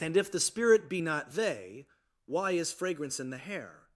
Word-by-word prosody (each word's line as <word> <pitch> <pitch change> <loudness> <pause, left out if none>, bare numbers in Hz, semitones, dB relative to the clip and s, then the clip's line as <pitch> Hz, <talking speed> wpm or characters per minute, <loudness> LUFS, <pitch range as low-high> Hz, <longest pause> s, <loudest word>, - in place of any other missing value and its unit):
And 160 +3 0
if 200 0 +3
the 180 - -1
spirit 220 +2 +5
be 185 -1 -2
not 155 -2 -2
they, 140 - -3 0.4
Why 190 0 -1
is 170 -2 0
fragrance 150 -6 -4
in 130 -1 -7
the 130 - -9
hair? 190 +8 -10
175 Hz, 195 wpm, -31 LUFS, 150-195 Hz, 0.4 s, spirit